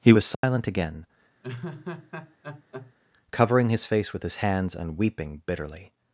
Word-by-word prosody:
He 115 - +11
was 110 -2 +9
silent 130 -3 +1
again, 80 -3 -4 2.3
covering 120 +1 +5
his 115 0 +1
face 105 -2 0
with - - -8
his 85 - -4
hands 95 -3 -1
and 80 -2 -8
weeping 80 -8 -3
bitterly. 80 -3 -8
95 Hz, 125 wpm, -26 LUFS, 80-115 Hz, 2.3 s, He